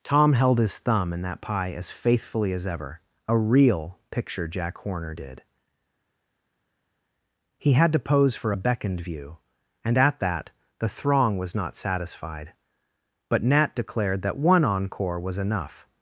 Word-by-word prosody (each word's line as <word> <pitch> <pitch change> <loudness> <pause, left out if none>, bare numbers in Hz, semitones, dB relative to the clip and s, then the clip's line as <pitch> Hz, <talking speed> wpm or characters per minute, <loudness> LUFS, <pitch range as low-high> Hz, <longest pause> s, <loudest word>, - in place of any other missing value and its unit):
Tom 150 +1 +5
held 130 -1 +4
his 110 -4 +1
thumb 100 -7 0
in 85 - -6
that 90 0 -6
pie 95 -3 -3
as 90 +1 -8
faithfully 115 -4 0
as 90 0 -5
ever 85 -5 -7 0.3
a 115 +1 +3
real, 110 - +4
picture 85 - -5
Jack 85 +1 -5
Horner 85 -5 -6
did. 70 -6 -13 2.2
He 140 - +4
had 160 +5 +5
to 155 - +3
pose 140 -3 +3
for 110 - -3
a 100 - 0
beckoned 100 -3 -2
view, 80 -3 -10 0.4
and 120 +2 0
at 145 +3 +5
that 90 -4 -3 0.3
the 115 - -1
throng 135 -4 +2
was 90 -1 -5
not - - -3
satisfied, 80 -4 -6 0.8
but - - +1
Nat 145 +4 +4
declared 100 -5 -2
that 100 - -2
one 170 +3 +5
encore 95 -4 -2
was 95 +2 -5
enough. 100 -4 -4
100 Hz, 155 wpm, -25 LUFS, 90-125 Hz, 2.2 s, Tom